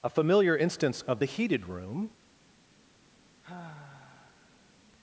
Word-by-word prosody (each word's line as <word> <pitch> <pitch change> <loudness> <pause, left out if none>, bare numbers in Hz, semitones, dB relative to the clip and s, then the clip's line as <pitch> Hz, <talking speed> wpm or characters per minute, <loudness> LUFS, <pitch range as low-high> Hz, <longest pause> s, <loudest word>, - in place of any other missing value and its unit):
A 120 - -1
familiar 165 - +4
instance 160 -5 -1
of 130 +1 -3
the 140 - +1
heated 175 - -2
room. 95 - -8
155 Hz, 85 wpm, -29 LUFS, 125-185 Hz, -, familiar